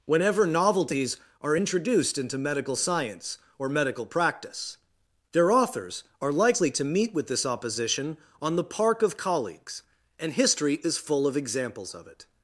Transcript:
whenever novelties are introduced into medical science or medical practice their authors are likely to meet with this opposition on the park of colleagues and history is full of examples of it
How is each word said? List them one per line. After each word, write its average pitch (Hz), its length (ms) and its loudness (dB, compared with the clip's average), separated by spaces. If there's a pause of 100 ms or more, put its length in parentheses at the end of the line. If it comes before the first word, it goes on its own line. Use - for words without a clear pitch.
whenever 185 400 4
novelties 165 720 2 (240)
are 151 140 0
introduced 185 640 2
into 135 200 -4
medical 139 380 -2
science 123 640 -4 (200)
or 135 100 -4
medical 135 380 0
practice - 720 -2 (540)
their 175 200 6
authors 123 520 0 (160)
are 143 120 -2
likely 180 400 4
to 143 120 -2
meet 202 300 0
with 151 140 -2
this 123 180 -2
opposition 120 720 -4 (240)
on 160 140 0
the 175 80 2
park 220 380 2
of 208 160 0
colleagues 131 640 -4 (360)
and 156 160 -6
history 151 500 2
is 165 140 0
full 143 300 0
of 131 80 0
examples 120 580 -4
of 82 140 -16
it - 180 -20 (180)